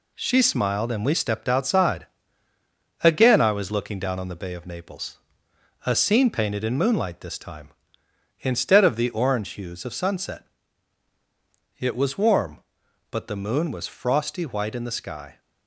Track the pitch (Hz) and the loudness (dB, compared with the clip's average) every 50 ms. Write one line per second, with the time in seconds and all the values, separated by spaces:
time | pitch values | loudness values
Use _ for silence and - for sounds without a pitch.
0 | _ _ _ - - - - 262 247 - - 127 104 98 101 104 113 120 117 101 | _ _ _ -8 -4 2 2 4 2 2 2 2 2 2 2 0 0 -2 -2 0
1 | 104 131 160 - - - 113 - _ 131 123 135 131 - - 190 185 147 92 82 | 0 0 0 0 0 -2 -2 -2 _ 0 0 0 0 2 2 2 2 2 0 -4
2 | - _ _ _ _ _ _ _ _ _ _ _ _ _ _ _ _ _ _ _ | -10 _ _ _ _ _ _ _ _ _ _ _ _ _ _ _ _ _ _ _
3 | - 165 160 - 220 247 233 165 120 107 104 101 101 90 107 104 - - 104 95 | 2 2 6 6 6 6 8 6 4 4 2 0 -2 -2 -2 -2 -2 -2 -6 -4
4 | 95 95 92 92 92 92 90 85 98 92 90 87 82 87 85 85 82 - 78 73 | -2 -2 -2 -2 -4 -6 -6 -6 -6 -6 -6 -8 -8 -10 -10 -10 -10 -14 -12 -12
5 | - - - _ _ _ _ _ _ _ _ _ _ _ _ _ - 131 117 - | -12 -14 -14 _ _ _ _ _ _ _ _ _ _ _ _ _ -2 -2 0 0
6 | - - 208 247 269 233 - - 110 104 101 101 101 113 120 139 175 240 233 156 | 2 2 4 4 4 4 2 0 -2 0 -2 -2 -2 -2 0 0 0 0 2 0
7 | 101 90 85 _ - 85 - - - 85 80 78 73 69 _ _ _ _ _ _ | -2 -4 -6 _ -10 -10 -10 -10 -10 -12 -12 -12 -14 -18 _ _ _ _ _ _
8 | _ _ _ _ _ _ _ _ - 135 123 - - - 185 208 202 165 113 107 | _ _ _ _ _ _ _ _ -4 -4 -2 -2 2 4 6 6 6 4 2 2
9 | 120 123 - 110 123 135 131 117 104 - - - 95 87 87 85 - 123 - - | 0 0 0 0 0 0 0 -2 -4 -6 -10 -10 -10 -10 -10 -10 -10 -10 -6 -4
10 | - 196 202 - - - 85 - _ _ _ _ _ _ _ _ _ _ _ _ | -4 -2 -2 -4 -6 -8 -10 -12 _ _ _ _ _ _ _ _ _ _ _ _
11 | _ _ _ _ _ _ _ _ _ _ _ _ _ _ _ _ 127 127 107 123 | _ _ _ _ _ _ _ _ _ _ _ _ _ _ _ _ -4 -4 0 0
12 | 135 135 - - 202 226 202 135 95 78 78 - _ _ _ _ _ _ _ _ | -2 -2 0 0 2 4 4 2 0 -2 -10 -16 _ _ _ _ _ _ _ _
13 | _ _ - 117 - - 107 101 98 104 117 143 170 165 107 85 - - - - | _ _ -8 -8 -4 -4 -6 -4 -2 -2 0 0 -2 -2 -4 -8 -10 -12 -14 -4
14 | - 123 135 151 139 - - - 170 139 - 104 104 110 117 123 120 120 113 - | 0 2 2 2 0 -2 -8 -6 -8 -4 -2 -4 -4 -2 -4 -6 -6 -6 -8 -8
15 | - 92 82 73 71 71 - _ _ _ _ _ _ | -8 -10 -10 -10 -12 -16 -18 _ _ _ _ _ _